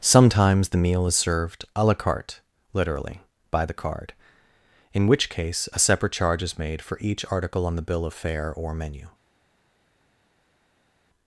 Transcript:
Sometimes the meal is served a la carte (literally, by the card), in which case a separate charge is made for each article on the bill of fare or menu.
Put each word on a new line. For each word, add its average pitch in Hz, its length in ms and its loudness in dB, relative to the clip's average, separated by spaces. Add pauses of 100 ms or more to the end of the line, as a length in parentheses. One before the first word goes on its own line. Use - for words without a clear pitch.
Sometimes 98 640 6
the 90 100 0
meal 90 280 2
is 87 120 0
served 82 480 -4 (100)
a 107 80 0
la 107 100 4
carte - 460 -4 (340)
(literally, 80 460 -4 (320)
by 80 140 0
the 78 80 -8
card), - 400 -8 (800)
in 101 160 2
which 143 200 4
case 85 440 -6
a - 60 -4
separate - 340 2
charge 85 280 0
is 87 160 -8
made 78 240 -6
for - 200 -10
each 104 280 -4
article 90 380 -2
on 82 80 -2
the 82 60 -4
bill 85 240 -4
of 78 80 -8
fare 80 400 -6
or 78 200 -8
menu. 78 360 -10 (2250)